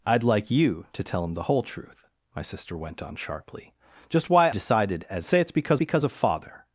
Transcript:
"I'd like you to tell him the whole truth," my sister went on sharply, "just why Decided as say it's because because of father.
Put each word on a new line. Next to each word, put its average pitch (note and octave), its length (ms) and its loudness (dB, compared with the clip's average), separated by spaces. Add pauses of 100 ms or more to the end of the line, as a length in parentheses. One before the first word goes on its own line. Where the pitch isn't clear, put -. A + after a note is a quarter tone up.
"I'd A#2 180 4
like A2 260 2
you A#2 440 2
to G2 100 -6
tell F2+ 200 -2
him E2+ 100 -4
the E2+ 100 -6
whole C#3 200 0
truth," - 440 -14 (280)
my - 60 -6
sister - 360 -10
went D#2 240 -10
on D2 140 -12
sharply, - 580 -12 (360)
"just E3 200 0
why E3+ 200 6
Decided G#2 600 0
as F2 160 -6
say F3 160 2
it's E3 100 -2
because D3+ 300 0
because D#3 280 0
of C#3 100 -2
father. - 640 -2